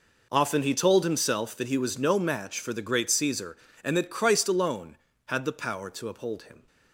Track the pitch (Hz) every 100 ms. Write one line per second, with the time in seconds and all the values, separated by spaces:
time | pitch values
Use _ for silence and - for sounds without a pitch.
0 | _ _ _ 131 143 151 139 131 180 190
1 | 170 151 - 110 117 - 120 135 123 104
2 | 139 196 170 127 98 - - 113 104 123
3 | 113 - 147 107 90 - - - - 170
4 | 175 - 226 208 - 185 175 110 82 78
5 | _ _ - 131 131 - 127 98 95 -
6 | 113 95 120 104 - - _ _ _